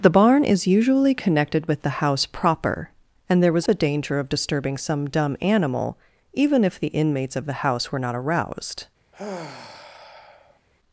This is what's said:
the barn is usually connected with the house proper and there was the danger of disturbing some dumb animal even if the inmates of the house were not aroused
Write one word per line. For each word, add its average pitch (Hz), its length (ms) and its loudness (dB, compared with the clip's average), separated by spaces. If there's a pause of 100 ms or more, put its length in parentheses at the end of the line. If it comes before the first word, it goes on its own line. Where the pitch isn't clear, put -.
the 190 80 6
barn 226 340 6
is 190 220 2
usually 262 480 4
connected 156 540 0
with 151 160 -2
the 143 180 -4
house 143 240 0
proper - 640 -2 (400)
and 180 140 4
there 175 100 4
was 165 140 0
the 214 100 2
danger 147 460 -2
of 135 80 -6
disturbing 139 480 -4
some 143 320 -4
dumb 147 320 -2
animal 139 580 0 (360)
even 269 320 2
if 175 120 -2
the - 100 -4
inmates 143 460 -2
of 135 120 -4
the 139 80 -6
house 123 360 -2
were 143 80 -4
not 123 160 -4
aroused - 760 -6 (2000)